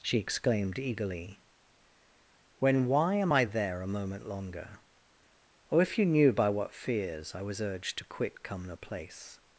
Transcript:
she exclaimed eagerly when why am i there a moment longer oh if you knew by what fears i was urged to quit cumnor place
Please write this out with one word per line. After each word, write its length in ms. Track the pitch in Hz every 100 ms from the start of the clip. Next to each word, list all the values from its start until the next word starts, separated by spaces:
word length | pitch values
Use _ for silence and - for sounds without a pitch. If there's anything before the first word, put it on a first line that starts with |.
she 160 | - 117
exclaimed 600 | 98 - 127 107 95 95
eagerly 600 | 135 104 101 87 92 98 _ _ _ _ _ _ _ _ _ _ _ _
when 280 | 135 135 123
why 280 | 139 170
am 180 | 202 185
i 120 | 143
there 380 | 113 110 101 90
a 40 | 92
moment 420 | 101 98 98 110
longer 500 | 98 95 87 90 95 _ _ _ _ _ _ _ _ _
oh 80 | 160
if 180 | 180 -
you 80 | 190
knew 260 | 151 147
by 160 | 110 104
what 240 | 104 101
fears 640 | - - 113 92 78 78
i 80 | 92
was 180 | 101 101
urged 380 | 104 92 - -
to 60 |
quit 380 | - - 117 -
cumnor 340 | - 95 90 82
place 640 | - 98 78 - - - _